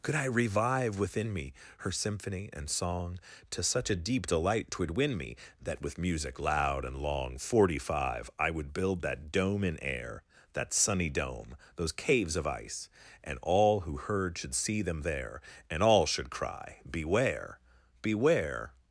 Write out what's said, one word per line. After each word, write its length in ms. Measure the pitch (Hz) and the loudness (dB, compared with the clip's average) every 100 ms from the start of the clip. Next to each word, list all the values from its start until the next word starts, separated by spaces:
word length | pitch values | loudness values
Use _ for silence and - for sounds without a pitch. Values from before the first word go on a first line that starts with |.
Could 140 | - | -2
I 100 | 151 | -2
revive 720 | 135 117 117 98 120 131 123 98 | 0 2 2 2 2 2 0 0
within 340 | 98 113 110 | 0 0 -2
me, 220 | 95 67 - - - | -4 -6 -12 -20 -8
Her 120 | 107 | -4
symphony 580 | - 104 104 - 98 104 | -2 -2 -4 -6 -6 -8
and 180 | 73 73 | -10 -4
song, 480 | - 90 87 87 87 - - - | -2 0 -2 -4 -8 -14 -20 -10
To 100 | - | -2
such 300 | - 127 - | 0 0 0
a 40 | |
deep 300 | 92 90 127 | -2 0 -2
delight 460 | - 82 87 110 - | 2 2 4 2 -2
'twould 260 | - 80 80 | -4 -2 2
win 180 | 147 | 0
me, 200 | 101 60 60 - _ | -2 -6 -12 -18 _
That 220 | - 76 | -8 -4
with 160 | 73 - | -6 -2
music 400 | 87 80 - 67 | 0 0 -2 -2
loud 460 | 76 76 71 67 | 0 2 2 0
and 120 | 65 67 | -4 -4
long, 400 | 73 71 64 64 | -2 -2 -4 -8
forty 520 | - 117 95 69 - | 2 6 6 4 -2
five 420 | 76 65 58 57 - | -2 -2 -4 -10 -2
I 100 | 80 | -2
would 220 | 80 71 | -2 -4
build 300 | 71 95 92 | 0 0 0
that 280 | 76 64 78 | -2 -6 -2
dome 320 | 95 95 101 | 2 2 2
in 160 | 95 78 | 0 -2
air, 400 | 69 64 60 52 _ - _ | -6 -6 -6 -10 _ -20 _
That 180 | - - | -6 -2
sunny 380 | - - 95 82 | 2 2 2 2
dome! 480 | 69 67 60 57 62 - - | 0 -2 -6 -12 -16 -14 -4
those 160 | 82 | -4
caves 460 | - - 131 85 85 | -2 2 2 2 -2
of 100 | 73 | -2
ice! 400 | 60 53 - - - - - 73 | -4 -8 -12 -12 -18 -20 -16 -10
And 140 | 67 | -6
all 400 | - 92 107 107 | 2 6 6 4
who 160 | 82 71 | 0 -6
heard 400 | - 104 92 85 | -2 0 0 -4
should 160 | - | -6
see 280 | - - 107 | -4 -2 0
them 200 | 92 80 | -2 -2
there, 420 | 82 71 58 - - - - | -2 -4 -6 -10 -16 -20 -8
And 140 | 80 | 4
all 240 | 110 104 | 8 8
should 240 | 76 - 64 | 6 0 -4
cry, 520 | - 60 - - - 67 | -6 -6 -6 -12 -16 -6
Beware! 680 | 80 76 104 127 65 50 - _ _ _ _ | -4 2 2 2 0 -8 -14 _ _ _ _
Beware! 720 | 110 107 143 151 78 60 57 - _ | -2 4 4 4 2 -4 -8 -14 _